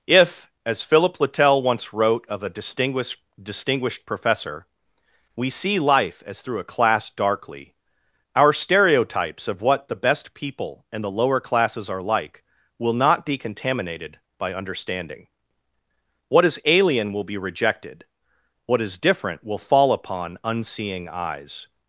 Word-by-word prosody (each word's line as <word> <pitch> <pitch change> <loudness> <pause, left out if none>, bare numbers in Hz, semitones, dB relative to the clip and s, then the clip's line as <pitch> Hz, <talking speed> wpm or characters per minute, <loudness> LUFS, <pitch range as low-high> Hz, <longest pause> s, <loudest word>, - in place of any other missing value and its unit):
If, 175 0 +6 0.2
as 115 -1 -2
Philip 160 +4 +4
Littell 140 -2 +4
once 125 -4 -1
wrote 110 +2 +2
of 105 - -7
a - - -4
distinguished 130 +3 -3 0.2
distinguished 125 +5 -3
professor, - - -2 0.7
we 125 +3 -3
see 190 +8 +2
life 140 -4 +2
as - - -10
through - - -6
a - - -9
class 110 -1 +2
darkly, 100 -8 -4 0.6
our 145 +2 +7
stereotypes 180 +5 +2
of - - -5
what - - +2
the - - -5
best - - 0
people 140 -2 -9
and 110 -1 -7
the 100 - -5
lower 130 +6 +1
classes 115 -4 -1
are 95 - -5
like - - -3 0.4
will 115 0 0
not 130 +5 +3
be 145 -2 -2
contaminated 115 -7 -6 0.2
by 90 - -5
understanding. 90 -2 -7 1.0
What 175 - +7
is 165 - +2
alien 150 - +4
will 105 0 -4
be 100 0 -8
rejected, 95 -3 -3 0.6
what 120 0 +1
is 95 -5 -5
different 180 - 0
will 105 -2 -6
fall 140 -1 +4
upon 90 -1 -5
unseeing 110 -5 -4
eyes. 80 -4 -9
115 Hz, 145 wpm, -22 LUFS, 100-140 Hz, 1.0 s, our